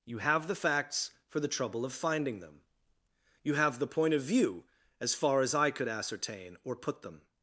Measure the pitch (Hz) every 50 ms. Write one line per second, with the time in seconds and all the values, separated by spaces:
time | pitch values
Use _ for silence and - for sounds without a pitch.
0 | _ 117 120 107 101 147 151 160 156 165 196 - - 160 147 147 139 - - -
1 | - - - _ _ _ - 156 147 139 - - 131 110 113 117 123 131 127 -
2 | - 160 156 156 147 135 110 95 87 78 73 73 _ _ _ _ _ _ _ _
3 | _ _ _ _ _ _ _ _ _ 147 143 147 151 147 127 120 139 - - 160
4 | 160 160 156 143 131 139 214 254 208 117 92 85 - _ _ _ _ _ _ _
5 | 123 120 - - - 143 135 135 135 120 139 147 147 147 143 - 131 117 113 110
6 | 107 - 113 98 - - 110 95 92 90 90 - _ 127 120 - - 151 147 -
7 | - 95 82 76 _ _ _ _